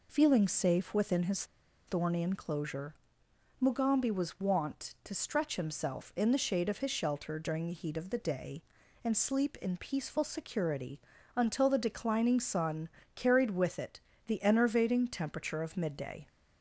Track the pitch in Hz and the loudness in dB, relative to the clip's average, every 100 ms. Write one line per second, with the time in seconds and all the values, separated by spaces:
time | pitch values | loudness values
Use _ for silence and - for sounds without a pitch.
0 | _ - 302 254 196 - 180 175 - 208 | _ 4 6 8 4 2 4 2 2 -2
1 | 208 175 175 196 - _ _ _ _ 180 | 2 0 0 -4 -6 _ _ _ _ -2
2 | 170 170 170 190 - 147 147 139 143 - | 0 0 -2 -4 -4 -4 -4 -6 -10 -14
3 | _ _ _ _ _ _ 262 247 262 269 | _ _ _ _ _ _ 0 2 2 2
4 | 247 190 170 - 196 185 151 - - - | 2 0 -2 -2 0 2 0 -8 -16 -16
5 | - 202 - 294 302 - 156 - 143 131 | -10 -8 -2 -2 -2 -4 -4 -4 -4 -6
6 | - - 214 262 - 180 175 202 269 - | -10 0 2 2 2 0 0 -2 -4 -2
7 | 156 147 - 156 160 160 170 170 160 156 | -2 -2 -6 -6 -4 -2 -4 -6 -6 -6
8 | 185 240 - 139 139 143 _ _ _ _ | -6 -4 -2 -4 -6 -12 _ _ _ _
9 | 233 220 - 269 285 - 185 180 - 269 | -2 -2 0 0 -2 -2 -6 -6 -4 -6
10 | - - 302 - - 220 170 139 127 143 | -2 -4 -2 -6 -6 -2 -2 -2 -6 -12
11 | _ - - - 233 - 269 262 220 - | _ -20 -8 -2 0 2 2 4 0 -4
12 | 226 220 233 247 - 180 160 156 165 - | -2 2 2 2 0 -2 -2 -4 -8 -12
13 | - - 247 254 247 185 180 - 127 - | -20 -2 4 4 4 2 0 0 -10 -12
14 | _ _ - 214 202 220 240 233 226 247 | _ _ -4 0 4 4 4 2 2 2
15 | 247 - 156 160 - 156 160 - 160 143 | 0 -2 -6 -6 -6 -4 -4 -2 -4 -4
16 | 139 95 143 _ _ _ | -10 -10 -16 _ _ _